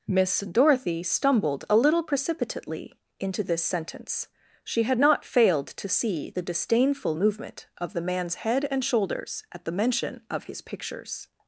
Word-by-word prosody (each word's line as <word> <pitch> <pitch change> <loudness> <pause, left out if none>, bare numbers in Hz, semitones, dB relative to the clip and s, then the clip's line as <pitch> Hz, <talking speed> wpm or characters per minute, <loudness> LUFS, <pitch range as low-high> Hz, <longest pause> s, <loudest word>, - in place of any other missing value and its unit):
(Miss 185 -1 +3
Dorothy 205 - +3
stumbled 185 - +2
a 210 - +6
little 300 +8 +5
precipitately 315 +1 -3 0.2
into 195 +1 -2
this 170 -2 0
sentence 165 -2 -3 0.3
she 230 - 0
had 255 +1 +1
not 290 +3 +5
failed 180 - +4
to 200 - -8
see 185 -5 0
the 180 - -4
disdainful 230 - +1
movement 210 +7 -2
of 175 +1 -5
the 170 -4 -3
man's 180 -1 -2
head 255 +6 0
and 270 -1 0
shoulders 220 -7 -1
at 175 0 -12
the 165 - -2
mention 235 +4 -1
of - - -4
his - - -9
pictures.) - - -8
210 Hz, 155 wpm, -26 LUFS, 175-260 Hz, 0.3 s, a